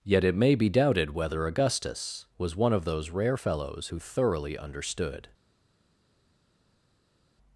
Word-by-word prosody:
Yet 100 -1 +4
it 90 0 +5
may 125 +9 +6
be 110 -5 +3
doubted 115 - +3
whether 80 -1 -2
Augustus 125 +11 -1
was 85 -2 -4
one 115 +3 +3
of 95 -6 0
those 80 -1 -4
rare 110 +9 0
fellows 75 - -4
who 85 - -7
thoroughly 80 - -1
understood. 70 -1 -6
90 Hz, 125 wpm, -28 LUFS, 80-115 Hz, -, may